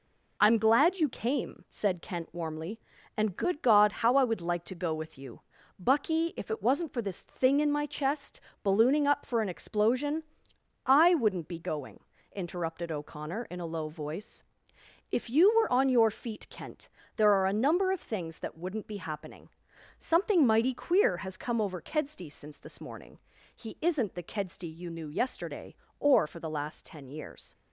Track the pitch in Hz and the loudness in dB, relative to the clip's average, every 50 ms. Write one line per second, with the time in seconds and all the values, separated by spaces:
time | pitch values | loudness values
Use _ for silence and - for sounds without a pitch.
0 | _ _ _ _ _ _ _ _ 208 214 233 214 214 220 226 240 294 359 392 381 | _ _ _ _ _ _ _ _ 4 4 4 4 4 4 4 6 4 2 4 2
1 | 320 247 - - - 240 285 277 180 - - - - _ - - - 196 180 170 | -2 -2 -2 -4 -2 0 0 0 -2 -4 -8 -14 -20 _ -6 0 0 0 0 -2
2 | - - 190 175 165 - - 175 165 160 156 156 160 175 226 _ _ _ _ - | -6 -6 -6 -6 -6 -6 -6 -4 -4 -4 -4 -4 -6 -6 -8 _ _ _ _ -20
3 | - _ _ - 214 208 180 - - 349 320 285 - 254 214 202 208 208 - - | -20 _ _ 0 0 0 0 -2 -2 -2 -2 0 2 4 6 6 6 4 2 0
4 | - 233 254 277 262 226 220 165 170 170 175 170 _ - 185 165 180 165 160 156 | 0 2 4 4 2 2 0 -2 0 -2 -2 -2 _ -8 -6 -4 -2 -2 -2 -2
5 | 156 - - 139 139 127 101 - _ _ _ _ - _ _ - 175 240 277 285 | -4 -8 -8 -12 -10 -10 -10 -12 _ _ _ _ -20 _ _ -4 2 2 2 2
6 | - - 311 320 330 330 - - 208 - 220 - 185 240 277 285 349 269 - 254 | 2 -2 0 0 0 -2 -4 -6 -6 -6 -6 -2 2 0 2 2 -2 -4 -4 -4
7 | 196 196 180 - - _ _ - - 262 277 285 302 294 285 294 294 294 - - | -4 -4 -6 -8 -14 _ _ 2 2 4 4 4 2 2 0 0 -2 -4 -4 -2
8 | 285 269 302 - - - - - _ - _ _ _ 202 190 208 233 254 285 302 | 0 0 0 -2 -6 -12 -14 -16 _ -20 _ _ _ 0 4 4 4 4 4 2
9 | 285 285 277 277 - - 240 226 214 190 175 - - - - 208 208 226 254 247 | 2 2 0 0 -2 -2 0 0 0 0 -4 -6 -10 -4 0 2 2 4 2 2
10 | 285 285 302 320 - _ _ _ _ _ _ _ _ _ _ _ _ - 269 294 | 0 -2 -2 -4 -6 _ _ _ _ _ _ _ _ _ _ _ _ 4 4 6
11 | 330 359 359 294 226 214 185 180 156 _ 175 165 165 180 156 151 135 113 - - | 6 4 4 4 2 2 0 0 -6 _ -8 -6 -4 -4 -4 -4 -6 -10 -14 -16
12 | _ _ _ _ _ _ - 202 175 170 - 175 170 165 - - 175 165 160 147 | _ _ _ _ _ _ -6 -6 -6 -4 -4 -2 -4 -4 -2 -4 -6 -4 -4 -6
13 | 151 - - 151 151 151 175 220 240 - 180 180 175 165 160 160 156 156 160 170 | -6 -8 -10 -8 -6 -4 -4 -6 -6 -6 -6 -8 -6 -4 -4 -4 -4 -4 -6 -6
14 | 147 147 156 202 - - - - - _ _ _ _ _ _ _ - - - _ | -6 -4 -4 -6 -6 -8 -10 -10 -10 _ _ _ _ _ _ _ -20 -20 -20 _
15 | _ _ - 247 - - 233 294 359 415 466 453 440 - 254 254 269 269 254 240 | _ _ -2 -2 -2 0 4 6 6 6 6 4 2 2 2 2 2 4 4 4
16 | 226 220 214 - - 233 214 - - _ - - 156 123 87 - - - _ _ | 4 4 2 -4 -8 -8 -8 -8 -12 _ -12 -10 -10 -10 -10 -14 -18 -20 _ _
17 | - _ _ - 214 208 202 196 190 190 202 214 233 285 339 359 392 370 381 - | -20 _ _ 2 4 4 6 4 4 2 2 2 2 2 2 2 2 0 0 -2
18 | - - 233 190 170 160 160 - - - - 160 170 185 185 220 185 - 208 202 | -4 -6 -6 -4 -4 -6 -8 -6 -8 -8 -8 -6 -8 -6 -6 -6 -6 -6 -8 -8
19 | - 165 156 - - 147 110 85 78 - _ _ _ _ _ - - - - _ | -6 -6 -6 -6 -8 -14 -14 -14 -18 -20 _ _ _ _ _ -20 -20 -20 -16 _
20 | - - 330 349 - - 403 349 285 226 220 226 226 262 247 - - - 339 392 | -2 2 2 2 2 4 4 4 6 6 6 4 2 2 -2 -4 -2 2 2 4
21 | 339 220 180 170 175 190 - - - - 233 233 214 190 180 170 _ - - 302 | 4 4 0 -2 -6 -8 -8 -6 -4 -2 0 0 0 0 -2 -6 _ -2 -2 -2
22 | 294 277 - - 180 147 - - - 151 147 - - 165 - - 160 127 113 98 | -2 -2 -8 -10 -10 -10 -10 -10 -10 -10 -12 -10 -10 -12 -10 -8 -8 -8 -8 -10
23 | 65 60 69 - _ _ _ _ - _ _ - - 220 - _ - 359 311 311 | -12 -14 -18 -20 _ _ _ _ -20 _ _ -10 -10 -10 -8 _ 0 0 2 2
24 | 226 190 _ 180 170 - - 214 202 180 - - 180 160 160 165 180 170 165 165 | -2 -2 _ -8 -10 -6 -4 -4 -4 -4 -4 -8 -8 -8 -8 -6 -8 -6 -6 -6
25 | 160 151 147 185 247 254 - - 180 160 147 113 90 95 - _ _ _ _ _ | -6 -4 -2 -2 -2 -2 -2 -6 -6 -6 -6 -8 -10 -12 -16 _ _ _ _ _
26 | - 294 277 208 156 - - 165 147 160 156 147 147 151 - - - - - 151 | 4 6 6 6 4 2 -6 -8 -6 -4 -2 -2 -4 -4 -8 -10 -12 -12 -12 -12
27 | 135 127 139 156 117 82 67 - - - - _ _ _ | -12 -10 -8 -8 -8 -10 -10 -10 -10 -12 -12 _ _ _